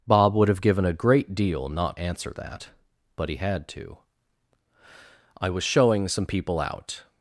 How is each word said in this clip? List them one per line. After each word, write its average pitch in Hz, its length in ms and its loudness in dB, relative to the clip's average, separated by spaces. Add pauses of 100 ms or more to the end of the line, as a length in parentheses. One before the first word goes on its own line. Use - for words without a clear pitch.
Bob 104 260 6
would 107 140 4
have 98 140 0
given 98 240 4
a 87 80 2
great 120 420 2
deal 82 340 -2
not 80 300 -2
answer 87 360 -6
that, - 340 -14 (460)
but 80 140 -6
he 76 80 -6
had 92 320 -4
to. - 280 -16 (1400)
"I 92 100 -2
was 90 140 -4
showing 110 460 2
some 98 180 -4
people 90 320 -4
out." - 440 -8 (180)